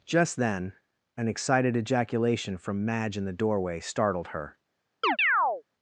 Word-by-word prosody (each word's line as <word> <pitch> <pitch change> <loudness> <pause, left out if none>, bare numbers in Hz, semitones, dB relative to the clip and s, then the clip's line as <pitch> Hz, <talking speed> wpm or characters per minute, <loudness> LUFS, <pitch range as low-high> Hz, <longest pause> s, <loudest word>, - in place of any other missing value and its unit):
Just 165 -4 +2
then 100 -6 -2 0.4
an 115 -1 -2
excited 130 +2 +2
ejaculation 120 -3 0
from 100 +3 -5
Madge 110 -2 -2
in 100 - -4
the 95 - -5
doorway 90 -4 -1
startled 100 -5 -1
her. 75 -3 -9
110 Hz, 125 wpm, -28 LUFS, 95-120 Hz, 0.4 s, Just